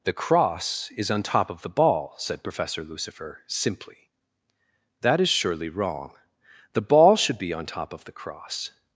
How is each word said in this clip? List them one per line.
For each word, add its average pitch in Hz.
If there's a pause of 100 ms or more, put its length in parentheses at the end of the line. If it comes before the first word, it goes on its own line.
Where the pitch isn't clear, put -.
"The 92
cross -
is 107
on 104
top 98
of 85
the -
ball," 90
said -
Professor -
Lucifer, 78
simply. - (920)
"That 139
is 180
surely 82
wrong. 78 (560)
The 120
ball 160
should 135
be 87
on 80
top 80
of 82
the -
cross. - (240)